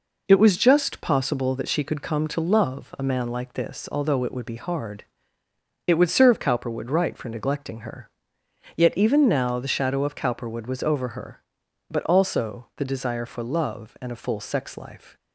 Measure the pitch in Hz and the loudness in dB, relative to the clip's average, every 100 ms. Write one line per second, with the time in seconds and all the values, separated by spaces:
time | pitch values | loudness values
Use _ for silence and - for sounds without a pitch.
0 | _ _ - 196 220 175 240 285 - - | _ _ 4 6 6 6 4 4 2 -8
1 | - 139 131 135 131 131 - - 139 147 | 0 0 2 0 0 -2 -2 -2 -2 -4
2 | - 151 156 - 165 214 131 135 120 - | -2 -2 -2 -2 2 2 2 -4 -12 -4
3 | 135 127 120 123 123 - 117 - - 143 | -2 0 -2 -4 -6 -6 -6 -8 -6 -2
4 | 143 135 127 127 120 113 - 170 110 101 | 0 0 0 -4 -8 -8 -4 -4 -4 -10
5 | - _ _ _ _ _ _ _ - 165 | -16 _ _ _ _ _ _ _ 0 2
6 | 175 - 262 233 - 123 120 117 120 156 | 2 6 6 6 0 0 -2 -6 -2 0
7 | 151 - 120 110 131 143 - 113 107 - | -2 -4 -8 -4 -2 -2 -6 -10 -12 -14
8 | - _ _ _ _ _ - - 165 - | -18 _ _ _ _ _ -16 2 2 4
9 | 214 294 269 143 123 123 127 - 131 135 | 4 6 6 4 2 -2 -2 -2 0 0
10 | 143 - 131 120 117 117 113 131 156 147 | -2 -2 -4 -2 -6 -6 -6 -2 0 0
11 | 127 - - 117 _ _ _ _ _ 156 | -2 -6 -12 -16 _ _ _ _ _ -4
12 | - 185 190 143 110 98 - - 135 135 | 4 4 4 0 -2 -8 -16 -6 -4 -2
13 | 127 120 120 - 117 165 131 104 110 - | -2 -4 -6 -6 -4 -2 -2 -6 -14 -10
14 | 123 120 - 107 - 131 - - - 107 | -10 -6 -4 -6 -4 -6 -6 -14 -14 -16
15 | - _ _ | -20 _ _